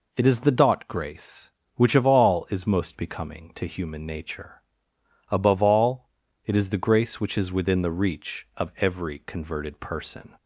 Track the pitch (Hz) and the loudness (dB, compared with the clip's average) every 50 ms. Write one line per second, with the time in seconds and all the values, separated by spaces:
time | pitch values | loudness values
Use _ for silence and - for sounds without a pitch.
0 | _ _ _ - 123 135 127 - - 147 127 120 143 123 101 - - - - 90 | _ _ _ 2 2 2 2 4 2 0 4 4 4 4 4 -2 -4 -8 -6 -6
1 | - 76 78 - - - - - - _ _ _ _ _ _ - 120 117 - 139 | -6 -6 -10 -12 -14 -14 -14 -16 -18 _ _ _ _ _ _ 2 2 4 4 4
2 | 123 135 135 131 117 104 90 85 - - 101 95 - 107 101 90 85 - - - | 4 6 6 6 6 6 4 0 -2 -4 -6 -2 0 0 0 0 0 -2 -6 -8
3 | 85 80 - - 87 76 76 80 85 - - - 95 87 - - 90 80 78 76 | -8 -8 -6 -8 -8 -8 -10 -14 -16 -18 -10 -10 -8 -8 -6 -6 -6 -6 -6 -8
4 | 80 80 78 78 78 - - - - - - _ _ _ _ _ _ _ _ _ | -8 -8 -8 -8 -8 -10 -12 -12 -14 -18 -18 _ _ _ _ _ _ _ _ _
5 | _ _ _ _ _ _ 104 92 95 104 98 95 104 104 104 110 113 123 131 127 | _ _ _ _ _ _ -2 4 4 4 4 6 4 4 4 4 4 2 0 -4
6 | _ _ _ _ _ _ _ _ _ - 101 104 101 92 104 95 - 113 110 110 | _ _ _ _ _ _ _ _ _ 0 0 0 2 0 -2 -2 2 2 2 2
7 | 117 - - - 107 98 - 107 95 90 90 95 87 95 92 92 87 85 82 90 | 2 0 -4 -6 -6 -4 -2 -4 -4 -2 -2 -2 0 2 0 2 0 -2 -2 0
8 | 101 95 80 76 - - - - - _ _ - 90 85 _ - 98 95 87 90 | -2 -2 -2 -4 -10 -14 -14 -14 -16 _ _ -6 -6 -6 _ -2 -2 -2 0 -2
9 | 85 78 73 71 _ - - 87 80 80 82 76 73 76 73 _ - - 85 76 | -8 -8 -8 -10 _ -10 -8 -8 -6 -4 -6 -6 -6 -8 -10 _ -10 -8 -8 -8
10 | - - - - - - - _ _ | -8 -10 -14 -14 -18 -20 -20 _ _